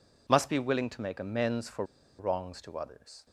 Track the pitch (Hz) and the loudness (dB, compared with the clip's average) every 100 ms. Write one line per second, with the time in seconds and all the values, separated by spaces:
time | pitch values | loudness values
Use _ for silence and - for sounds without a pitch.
0 | _ _ - 135 - 147 123 131 123 - | _ _ 6 6 6 0 2 0 0 -4
1 | 101 - 95 117 117 117 117 - 98 _ | -6 -4 -4 0 2 0 -4 -6 -6 _
2 | _ - 101 92 90 87 - 82 71 - | _ -4 0 0 -2 -12 -10 -6 -6 -10
3 | - - - | -20 -20 -20